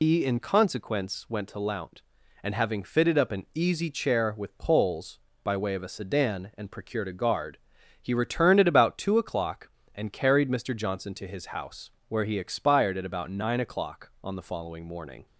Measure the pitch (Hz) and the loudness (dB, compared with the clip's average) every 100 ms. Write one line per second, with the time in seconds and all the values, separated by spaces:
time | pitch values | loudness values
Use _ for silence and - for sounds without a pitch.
0 | 156 165 135 120 - 202 214 117 - 107 | 4 4 2 -2 2 4 4 0 -4 -4
1 | 95 - - 110 101 104 104 101 82 - | -4 -10 -6 -6 -6 -6 -4 -4 -8 -16
2 | _ _ _ _ 107 104 113 107 98 - | _ _ _ _ -6 -2 0 -2 0 2
3 | 165 151 123 98 - 156 180 165 165 - | 4 2 0 -4 -6 -2 0 0 -4 -4
4 | 139 120 110 107 101 _ - 156 98 80 | 0 2 0 -4 -10 _ 2 4 4 -2
5 | - - _ _ 104 101 101 95 90 - | -10 -18 _ _ -2 0 0 -4 -6 -10
6 | 98 143 127 95 95 - 101 - - 117 | -2 0 0 -2 -8 -12 -12 -12 -8 -6
7 | 95 92 117 92 78 - _ _ _ _ | -6 -2 0 0 -4 -12 _ _ _ _
8 | - 120 120 - 170 196 180 135 113 - | -2 0 0 4 6 8 8 6 6 2
9 | - 220 226 104 85 85 - _ _ - | 2 2 2 -2 -2 -6 -16 _ _ -8
10 | 107 - 135 143 139 127 - 117 107 95 | -8 0 4 4 4 -2 -2 -4 -2 -4
11 | 101 95 92 95 - 82 69 - - _ | -8 -10 -10 -10 -8 -10 -10 -14 -20 _
12 | _ 110 107 104 90 - 143 143 104 95 | _ -2 0 -2 -4 -2 2 4 4 0
13 | 90 90 82 98 107 123 123 - 78 73 | -4 -6 -6 -4 -2 -2 -2 -6 -8 -10
14 | - _ 95 95 - 87 85 82 85 85 | -20 _ -8 -8 -6 -8 -8 -10 -10 -10
15 | 78 58 - | -12 -14 -20